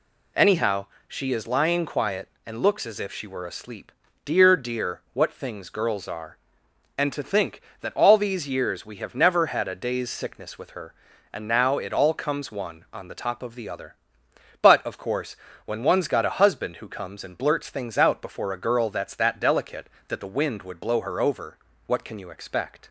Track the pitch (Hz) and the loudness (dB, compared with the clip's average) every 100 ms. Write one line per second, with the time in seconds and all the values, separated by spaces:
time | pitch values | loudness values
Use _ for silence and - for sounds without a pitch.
0 | _ _ _ - 185 175 113 98 98 _ | _ _ _ 4 4 6 2 0 -4 _
1 | _ - 135 117 110 127 160 175 160 135 | _ -8 -2 -4 -2 0 2 0 -2 -2
2 | 107 95 - _ - 113 175 208 117 107 | -2 -4 -10 _ -10 2 2 2 -10 -8
3 | 98 - 101 92 87 - - 110 - _ | -8 -8 -10 -8 -8 -10 -12 -14 -14 _
4 | _ _ - 175 185 180 123 117 92 87 | _ _ 0 6 6 6 0 -4 -4 -6
5 | _ 120 156 - 131 107 92 107 113 104 | _ 0 0 0 -8 -8 -10 -4 -2 -2
6 | 92 82 80 - _ _ _ _ _ - | -6 -8 -10 -16 _ _ _ _ _ -4
7 | 143 143 131 208 143 - - _ - - | -4 -4 0 0 0 -6 -20 _ -6 6
8 | 175 214 202 190 143 131 117 95 104 107 | 8 8 6 -2 -2 0 0 -2 -8 -8
9 | 104 120 165 170 160 120 98 92 123 127 | -8 4 4 4 0 -2 -2 -4 -4 -2
10 | 123 - 127 - 90 - 90 90 82 _ | -4 -6 -8 -8 -14 -12 -12 -12 -12 _
11 | _ - _ 107 107 117 131 139 98 107 | _ -20 _ -10 -2 2 2 0 -2 2
12 | 147 160 - 143 139 104 90 82 _ 110 | 2 2 -4 -4 -4 -8 -8 -10 _ -14
13 | 92 90 120 120 123 120 104 85 78 _ | -12 -6 -6 -6 -10 -10 -10 -10 -12 _
14 | _ _ _ _ _ _ 202 151 120 - | _ _ _ _ _ _ 8 8 4 -8
15 | 117 104 87 - - - - 107 131 185 | -2 -2 -2 -16 -20 -18 -8 0 4 4
16 | 156 123 104 - 202 147 92 85 104 - | 2 0 0 4 4 4 -8 -8 -12 -10
17 | 95 101 95 90 139 160 - 139 120 135 | -10 -10 -14 -2 0 0 -2 -8 -4 2
18 | 156 117 - - 101 95 107 120 110 101 | 2 2 -8 -6 -4 -2 0 2 0 -2
19 | 98 - 113 - 120 156 - - - _ | -6 0 -2 2 0 0 -2 -12 -14 _
20 | _ 117 98 110 151 104 92 85 104 117 | _ -8 -4 -2 -2 -2 -10 -8 -2 0
21 | 95 92 131 123 80 - _ _ - 123 | 0 0 0 -2 -12 -16 _ _ -4 -4
22 | - 107 90 82 - 123 85 - - | -4 -12 -12 -14 -4 -4 -4 -12 -20